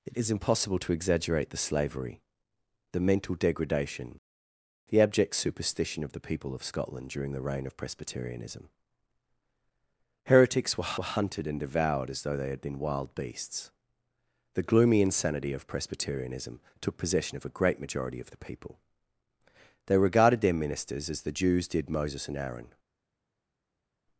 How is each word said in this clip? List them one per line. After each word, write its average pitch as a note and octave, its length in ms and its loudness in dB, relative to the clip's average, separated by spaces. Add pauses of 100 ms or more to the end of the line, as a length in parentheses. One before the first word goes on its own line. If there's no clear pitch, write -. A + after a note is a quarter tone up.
It - 100 -12
is A2+ 160 0
impossible G#2 480 2
to - 140 -2
exaggerate E2 580 0
the - 60 -8
slavery, C2+ 640 -2 (720)
the F2+ 80 -2
mental F#2+ 360 2
degradation, C#2+ 840 -2 (680)
the G#2+ 120 4
abject G#2+ 360 4
superstition - 680 -4
of C#2+ 100 -8
the C#2+ 60 -10
people C#2+ 360 -6
of B1+ 80 -12
Scotland - 480 -6
during C#2 220 -4
the C2+ 80 -4
reign C2+ 260 -4
of C2 100 -12
Presbyterianism. - 920 -10 (1600)
Heretics B2+ 520 6
were - 200 -4
were - 200 -4
hunted F#2+ 320 -2
and D2+ 120 -4
devoured C#2+ 500 0
as - 140 -10
though C#2+ 120 -2
they C2+ 140 -4
had C2+ 100 -6
been C#2 200 -6
wild C#2 360 -4
beasts. - 560 -10 (840)
The F2+ 80 0
gloomy A2+ 380 6
insanity D2+ 520 0
of C2+ 140 -10
Presbyterianism C2 920 -8 (220)
took - 160 -4
possession E2 400 -2
of - 80 -12
a C2 100 -10
great F2+ 240 0
majority C2 400 -6
of B1 100 -14
the - 80 -20
people. - 420 -14 (1040)
They G2 120 4
regarded A2 440 6
their F#2 120 6
ministers D2 560 -4
as D2+ 120 -6
the D#2 100 -4
Jews F2+ 340 2
did D2+ 240 -2
Moses D2 380 -4
and C#2+ 80 -6
Aaron. B1 380 -8 (1500)